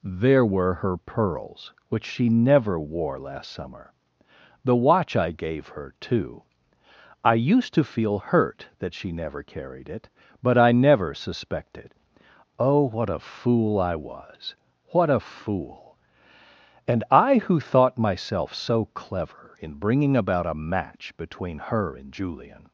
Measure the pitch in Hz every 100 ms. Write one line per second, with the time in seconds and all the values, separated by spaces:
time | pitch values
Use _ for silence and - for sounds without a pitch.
0 | 101 92 123 135 117 95 90 90 98 90
1 | - - 104 69 - - - _ _ 110
2 | - - 120 117 120 143 104 85 76 82
3 | 76 67 69 69 - - 67 62 - _
4 | _ _ _ _ _ _ 127 123 127 180
5 | - - 85 80 80 78 76 - 69 _
6 | - 120 67 58 _ _ _ _ _ -
7 | - _ 117 117 123 247 - - 139 -
8 | 107 101 - 175 82 - - _ 92 -
9 | 95 85 78 71 71 80 65 65 - -
10 | - _ _ _ 123 120 120 120 135 131
11 | 82 69 - 85 - 80 - - - _
12 | _ _ _ _ _ - 127 147 135 110
13 | 104 78 - - 123 120 110 104 90 80
14 | 65 - - - - - _ _ _ 175
15 | 165 123 - - - 98 65 - - _
16 | _ _ _ _ _ _ _ _ - 120
17 | - 135 247 262 - 170 - 131 127 -
18 | 110 90 - 95 67 - - 117 101 -
19 | - 95 80 - - - 80 73 101 131
20 | 143 135 95 90 85 78 78 92 76 -
21 | - - 80 - 90 76 - 113 90 65
22 | 69 - 92 76 - - -